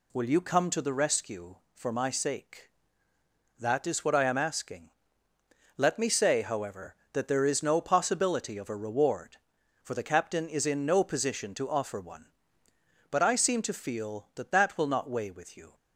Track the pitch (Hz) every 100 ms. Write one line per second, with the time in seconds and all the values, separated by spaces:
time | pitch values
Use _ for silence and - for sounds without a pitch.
0 | _ 127 117 156 175 175 180 165 139 131
1 | 147 - - 95 87 92 _ _ 123 117
2 | 131 127 147 131 _ - - _ _ _
3 | _ _ _ _ _ _ 117 131 170 160
4 | 156 143 131 127 156 - - 87 80 _
5 | _ _ _ _ _ _ _ - 139 -
6 | 226 - 190 123 107 110 104 95 80 _
7 | _ 143 - 139 139 143 151 165 - 180
8 | - 175 190 147 - 101 98 104 107 117
9 | 147 95 - - _ _ _ _ - 123
10 | - 156 - 170 160 151 151 143 143 190
11 | 185 143 131 117 104 95 135 147 131 107
12 | 85 80 - _ _ _ _ _ _ _
13 | _ 139 185 240 - 240 214 190 - 113
14 | 107 104 _ - 120 185 196 - 147 131
15 | 135 120 101 90 87 - 82 _ _